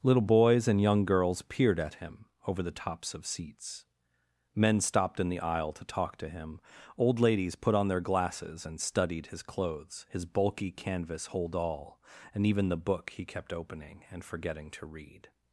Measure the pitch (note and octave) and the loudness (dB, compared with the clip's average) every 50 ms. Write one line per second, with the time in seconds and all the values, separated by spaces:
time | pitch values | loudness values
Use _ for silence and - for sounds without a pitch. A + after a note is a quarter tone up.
0 | - C3 C3 B2+ G#2+ G2+ A2+ A2 A2+ A#2 A#2+ A#2+ A2+ A#2+ G#2 G2+ G2+ G#2 G#2 G#2 | 6 6 6 6 6 8 8 8 10 8 6 6 4 4 4 6 6 6 6 4
1 | G2 F#2 G2 F#2 F2+ F2+ F2+ - - _ - - C3+ A#2 F#2 E2 D#2 D#2 - - | 4 4 4 4 4 2 0 -2 -8 _ 0 2 4 4 4 2 -2 -6 -8 -12
2 | - D#2+ - - - _ _ _ - - F#2+ F#2 F2+ F2 E2 - - - E2 - | -14 -14 -14 -16 -20 _ _ _ -6 -6 -4 -4 -4 -6 -6 -6 -8 -8 -8 -8
3 | - - - D#2+ - - - - E2+ - - _ - - - - _ _ _ _ | -10 -12 -12 -10 -10 -10 -8 -8 -10 -12 -14 _ -14 -14 -14 -16 _ _ _ _
4 | _ _ _ _ _ _ _ _ _ _ _ G#2 G#2+ A2 A2 G#2 F#2+ - - G#2+ | _ _ _ _ _ _ _ _ _ _ _ 2 4 4 4 4 0 2 2 0
5 | F#2 F2+ - - F#2 F2 F2+ F2+ - E2+ E2 D#2+ D#2+ D#2 D2+ - - - - F#2+ | 0 0 -2 -2 -2 -2 -2 -2 -2 -2 -2 0 -2 -4 -6 -10 -14 -8 -4 -4
6 | F2+ E2+ - - - - D#2+ E2+ D#2 D#2 D#2 - _ - - - - - - - | -4 -4 -6 -12 -12 -10 -10 -10 -10 -12 -12 -16 _ -20 -20 -20 -20 -20 -2 0
7 | B2 B2 B2 A2+ A#2 A#2 A2+ G2+ F#2 F2 - _ - A#2 G#2+ G2+ G2+ G2 F#2 F#2 | 2 2 4 4 4 4 4 2 0 -2 -4 _ 0 2 2 4 2 2 0 -2
8 | F2 - F#2+ F#2 F2+ F2 - - - - D#2+ E2 - E2 D#2+ D#2+ - - _ G#2 | 0 0 0 2 0 0 -4 -8 -12 -12 -14 -12 -12 -12 -10 -8 -8 -2 _ 0
9 | F#2 E2+ E2+ E2 D2 - - - - - - - F#2+ E2+ D#2 D2 - _ - - | 0 2 -2 -6 -8 -10 -14 -14 -14 -10 -4 -4 -2 -2 -4 -6 -10 _ -18 -20
10 | - _ - F#2+ F2 E2+ _ G2+ G2 G2+ - - G2+ F#2 - - - G2 F#2+ F2+ | -18 _ -8 -8 -8 -2 _ 0 0 0 0 -4 -8 -8 -8 -8 -8 -6 -4 -4
11 | E2+ D#2+ E2 D#2 - - - F#2 F2 E2 E2+ F2+ E2+ E2+ D#2 C#2+ D2 - - _ | -4 -6 -8 -10 -10 -8 -6 -6 -6 -4 -4 -4 -4 -4 -6 -8 -12 -18 -20 _
12 | _ - - - - - - G#2 G2+ G#2+ G#2 G2+ G2 F#2 F2 E2 E2+ G2+ F#2+ E2+ | _ -20 -20 -20 -20 -10 -4 0 2 2 2 2 2 0 -2 -2 -2 -2 -2 -2
13 | - - - - F#2+ - - F2+ - - F2 E2+ E2 - E2 D#2 D2+ D#2+ - - | -4 -14 -14 -12 -14 -10 -10 -12 -10 -8 -10 -10 -10 -10 -14 -14 -14 -16 -18 -20
14 | - _ F#2+ F2 F2 - - E2 D#2+ E2+ D#2 D#2 D2+ D#2 - - - D#2 D#2 D#2 | -20 _ -16 -16 -12 -12 -12 -8 -6 -8 -8 -8 -12 -14 -14 -14 -14 -14 -14 -16
15 | D2+ C#2+ - - - - _ _ _ _ | -18 -18 -20 -20 -20 -20 _ _ _ _